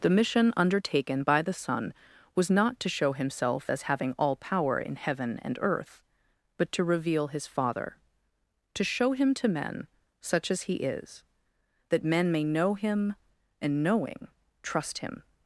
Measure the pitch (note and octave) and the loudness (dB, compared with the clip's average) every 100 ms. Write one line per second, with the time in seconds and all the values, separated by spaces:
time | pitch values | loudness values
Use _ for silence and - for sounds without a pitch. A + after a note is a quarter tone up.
0 | F3 F#3+ A#3 A#3+ A#3 - F3+ G3+ - C#3+ | 4 4 4 4 4 4 2 2 0 -2
1 | - C3+ C#3 D3 E3 - - A#2+ - - | 0 0 4 2 2 -4 -4 -4 -4 -10
2 | - - _ - F3+ F#3+ A3+ B3 F#3 - | -20 -20 _ 0 4 4 4 0 -6 0
3 | C#3+ C3+ C3+ - B2 C3 - C3+ - C#3 | 0 0 -4 -2 -2 0 -2 -4 -2 -2
4 | C3 - D3 C3+ - F#3+ C#3+ - - C#3 | -2 0 -2 -2 -2 0 0 0 -2 -6
5 | - C3+ B2 - - B2 G3+ - - - | -4 -4 -4 -6 -6 -2 0 -2 -6 -18
6 | _ _ _ _ _ - E3+ - E3+ E3+ | _ _ _ _ _ -4 -2 0 0 0
7 | E3 D#3 D3 C#3+ - - B2+ A#2 - - | 2 0 -2 -6 -6 -2 0 -2 -8 -12
8 | _ _ _ _ _ _ _ - G3 - | _ _ _ _ _ _ _ -4 -2 2
9 | B3+ C4 C4+ C4 A3+ D#3 - - - _ | 0 4 2 4 2 0 -2 -8 -12 _
10 | _ _ - E3+ - F#3 - F3+ C3+ E2+ | _ _ -2 0 0 -4 -2 -2 -2 -4
11 | - - _ _ _ _ _ _ _ E3 | -10 -20 _ _ _ _ _ _ _ 0
12 | D#3 E3 F3+ D#3+ D3+ D#3 F#3 G3+ G#3+ G#3 | 2 2 2 2 0 2 0 0 -2 0
13 | G3+ G3+ _ _ _ _ D3 D3 D#3 A3 | -2 -6 _ _ _ _ -2 0 2 2
14 | D3 - - _ _ _ - D#3+ - - | 0 -8 -16 _ _ _ -4 -4 -2 -8
15 | - - _ _ | -8 -10 _ _